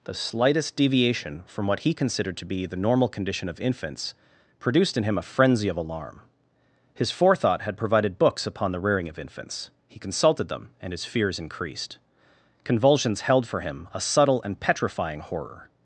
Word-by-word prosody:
The - - -9
slightest 140 +6 +1
deviation 120 - +2
from 105 0 -6
what 100 0 0
he 155 - +2
considered 105 - -2
to - - -8
be 95 +1 -4
the 95 +1 -7
normal 125 +4 +4
condition 95 -3 -5
of 85 - -9
infants 120 - -4 0.4
produced 175 -2 +2
in 115 - +1
him 105 0 0
a - - -4
frenzy 125 -5 +4
of 90 -3 -2
alarm. 80 -2 -8 0.7
His - - 0
forethought 185 +1 +4
had 105 -3 -6
provided 105 -4 +1
books - - +3
upon 100 - -3
the 90 - -5
rearing 100 -3 0
of 80 - -13
infants. - - -10 0.2
He - - -20
consulted 100 - +2
them - - -9
and 90 - -9
his 85 - -6
fears 100 -7 -1
increased. 80 -2 -8 0.6
Convulsions 125 -3 +3
held 130 -2 +4
for 110 - -5
him - - -8
a - - -6
subtle 135 -4 +4
and 100 -2 -7
petrifying 75 -1 -1
horror. - - -10
105 Hz, 180 wpm, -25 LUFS, 95-130 Hz, 0.7 s, normal